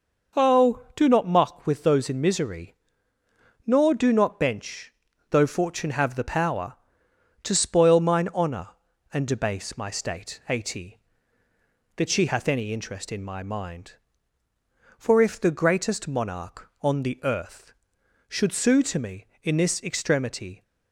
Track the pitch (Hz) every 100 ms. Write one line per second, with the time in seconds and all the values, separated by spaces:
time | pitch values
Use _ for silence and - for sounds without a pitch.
0 | _ _ _ - 269 254 254 233 - -
1 | 294 240 180 175 147 - - 143 160 143
2 | 127 131 160 180 131 85 87 _ _ _
3 | _ _ _ _ _ _ - 262 311 254
4 | 247 220 202 - 143 104 - - - _
5 | _ _ _ 151 147 - 170 - 156 135
6 | 139 127 120 160 170 113 90 - _ _
7 | _ _ _ _ - 190 - 175 165 170
8 | 170 170 175 185 165 113 90 _ _ _
9 | _ 147 131 127 110 98 - - 101 -
10 | - 87 - - - 123 107 104 90 _
11 | _ _ _ _ _ _ _ _ _ -
12 | 160 - 156 123 - 135 107 110 - 98
13 | - 104 98 95 95 104 92 85 - _
14 | _ _ _ _ _ _ _ _ _ _
15 | - 226 220 - 185 151 165 185 - 202
16 | - 131 107 90 87 - - _ 147 143
17 | 127 123 139 104 82 - _ _ _ _
18 | _ _ _ - 202 - 240 269 262 160
19 | 107 95 _ _ 165 156 175 - 180 -
20 | - 143 123 - 95 92 _ _ _